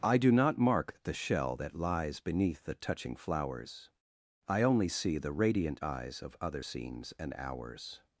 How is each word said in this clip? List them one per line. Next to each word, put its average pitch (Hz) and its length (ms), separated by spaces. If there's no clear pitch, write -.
I 120 140
do 123 140
not 131 260
mark 120 460
the 78 100
shell 65 440
that 71 180
lies 82 440
Beneath 85 460
the - 80
touching - 420
flowers; 67 760
I 104 160
only 120 240
see 82 320
the 73 120
radiant 87 500
eyes 65 420
Of 67 180
other 73 220
scenes 62 580
and 78 160
hours. 62 680